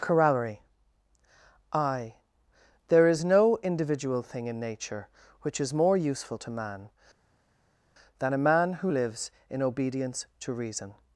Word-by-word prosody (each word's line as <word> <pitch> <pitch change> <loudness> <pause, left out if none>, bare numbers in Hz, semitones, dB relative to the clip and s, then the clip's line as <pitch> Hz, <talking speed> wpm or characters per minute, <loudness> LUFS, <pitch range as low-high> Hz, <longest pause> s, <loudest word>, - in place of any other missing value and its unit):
Corollary 135 -10 +3 1.1
I. 130 -7 -1 0.7
There 165 0 +8
is 165 -1 +3
no 205 +5 +6
individual 150 -8 -2
thing 120 0 -9
in 115 -1 -6
nature, 110 -3 -8 0.3
which 150 -1 -3
is 145 +1 -2
more 175 +5 +5
useful 140 - -3
to - - -12
man, 105 -3 -8 1.3
than 130 +1 0
a 140 +1 0
man 170 +4 +5
who 185 +2 -2
lives 120 -6 -2 0.2
in 130 +1 -5
obedience 130 0 -2
to 130 - -6
reason. 110 -4 -7
135 Hz, 130 wpm, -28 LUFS, 115-160 Hz, 1.3 s, There